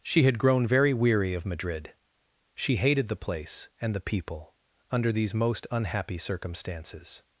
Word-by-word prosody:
She 165 - +4
had 130 -4 +4
grown 130 -1 +4
very 135 +4 +5
weary 110 -6 +3
of 90 -2 -5
Madrid. 85 -3 -6 0.6
She - - +1
hated 135 -1 +3
the 110 - -3
place 80 -6 -3
and 115 -2 -2
the 100 - -4
people, 85 -6 -6 0.3
under 120 -2 +1
these 110 -2 0
most 115 -1 0
unhappy 100 -6 -3
circumstances. 85 -2 -2
110 Hz, 155 wpm, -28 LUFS, 90-120 Hz, 0.6 s, very